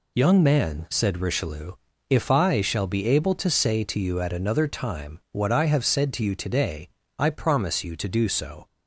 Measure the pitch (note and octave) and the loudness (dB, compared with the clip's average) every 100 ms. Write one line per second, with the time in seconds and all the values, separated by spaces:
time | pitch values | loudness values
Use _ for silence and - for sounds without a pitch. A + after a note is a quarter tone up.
0 | _ A#2+ C#3+ G3 D3 D3 E2+ D2 D#2+ - | _ 2 6 6 6 4 2 -4 -6 0
1 | G#2+ F2 F2+ - E2 D2+ E2 - _ _ | 0 0 -2 -2 -4 -6 -10 -14 _ _
2 | _ B2+ - C3+ F#3 B2 F#2+ A2+ F#2+ G2 | _ 0 4 2 4 2 0 -2 0 0
3 | G#2 C#3+ F#3+ F#3 F3+ - A2+ A2 G#2+ A2 | 2 2 2 -2 -2 0 0 0 -2 -2
4 | F#2 F2+ F2 F2 F#2+ A#2+ D3+ - A#2+ E2 | -2 -2 -2 -2 0 0 -2 -4 -6 -6
5 | D2 D#2 _ G#2 G2+ B2 D#3+ C#3+ - - | -8 -14 _ -4 0 2 2 2 0 0
6 | C#3+ - G#2+ F#2+ G2 A#2+ A2+ D2+ - _ | -2 0 -2 -2 -2 -2 -2 -4 -14 _
7 | _ - D3+ D3+ E3 C#3 F2+ - F2+ E2 | _ -2 -2 0 0 0 0 -4 -6 -6
8 | G2 A2 A2 - C#2+ D2+ - _ | -2 0 0 -2 -6 -12 -18 _